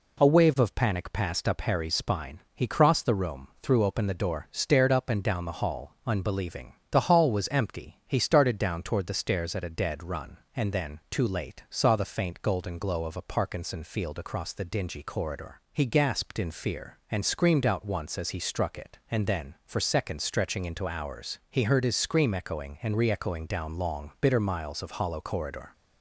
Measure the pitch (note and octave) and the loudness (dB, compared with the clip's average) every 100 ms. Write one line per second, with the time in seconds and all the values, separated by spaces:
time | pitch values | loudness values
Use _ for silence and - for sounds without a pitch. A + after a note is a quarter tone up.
0 | _ - C#3+ E3 E3 C3+ A#2 - A#2 F2+ | _ 4 8 10 8 6 2 4 0 0
1 | - A2 F#2 E2+ - F2 - F2+ D#2+ - | -4 -2 -2 0 -2 0 0 0 0 -4
2 | - E2+ C2+ D2+ _ - B2 - D3+ E3 | -2 -2 -4 -14 _ -6 -4 6 6 6
3 | - G2+ F2 C2+ C2+ _ - B2 G2+ - | 2 0 0 -4 -14 _ 2 4 4 0
4 | G#2 F2 G2 D#2 - - - C3+ C3 C3 | -2 0 -2 -2 -6 -8 2 4 4 2
5 | - G#2+ F#2+ F2+ E2+ E2 F#2+ C2+ C2+ _ | 0 -2 0 -2 -4 -2 -4 -4 -10 _
6 | - G#2 F#2 G2 F2 - - - _ C#3 | -2 0 0 -2 -4 -8 -14 -20 _ 2
7 | - E3+ D#3 G#2 - C#3 A2+ - - - | 6 4 6 2 0 0 0 -6 -12 -18
8 | _ C3 - D#3 C3 G#2+ G2 E2+ - G#2+ | _ -2 6 6 6 2 0 -2 -2 -2
9 | F2+ F#2+ - F#2 E2+ F#2+ F2 D#2+ F2+ D2 | -2 -4 0 -2 -2 -4 -6 -2 -2 -2
10 | E2 E2+ C2+ - _ - G#2 F#2 D2+ D2+ | -6 -6 -6 -16 _ -4 -2 -2 -4 -10
11 | _ - A#2 F#2 C2+ - - - B2+ A2 | _ -2 0 0 -4 -12 -12 0 2 2
12 | F#2+ - F#2 E2 A#2 F#2 F#2 F2 G2+ E2+ | 0 -2 -4 -2 -2 -2 -2 -6 -2 -2
13 | E2 - - - - F2+ F2 F2 D#2 A2 | -2 -6 -4 -2 -2 -4 -6 -8 -6 -4
14 | E2 D2+ - G2 E2+ - F2+ G#2+ F2+ - | -4 -6 -6 -6 -6 -8 -4 -4 -4 -6
15 | - G#2+ D#2+ C#2+ - - _ - C3 D3 | -6 -4 -4 -6 -10 -16 _ -2 2 4
16 | C#3+ - - - F2 - A2+ E2 - - | 4 0 -4 -4 -4 -4 -4 -4 -10 -18
17 | _ G#2+ - - F3 D#3 B2 F#2+ G#2 F2+ | _ -2 -2 2 4 4 2 0 -2 -4
18 | D2+ - F2 F2+ - - F#2 - - - | -4 -6 -6 -6 -6 -2 -2 -2 -16 -20
19 | _ A2+ G2+ F2+ C#2 - _ - - C#3+ | _ -2 0 -2 -4 -16 _ -4 0 0
20 | - D2+ - - F#2+ G2+ F2 E2 F#2 E2 | -2 -6 -2 -2 0 -2 -4 -4 -4 -4
21 | D2 A#1 - - _ - G#2+ C3+ B2 - | -6 -8 -12 -14 _ 0 4 4 2 0
22 | - D#3+ C#3 F#2 - D#2 C#2+ C#2+ A2+ G#2+ | 0 2 2 0 -4 -6 -6 -6 -2 2
23 | A#2 G2+ - E2 D#2+ F2+ D#2 E2 F2 D2+ | 2 0 -2 -4 -4 -4 -4 -2 -2 -4
24 | D2+ - C3+ B2+ G2+ F2 D2+ D2 F2 - | -10 0 2 4 2 -2 -4 -8 -10 -4
25 | F2+ D#2+ - F#2 D2+ - - _ _ _ | -4 -4 -4 -4 -4 -8 -14 _ _ _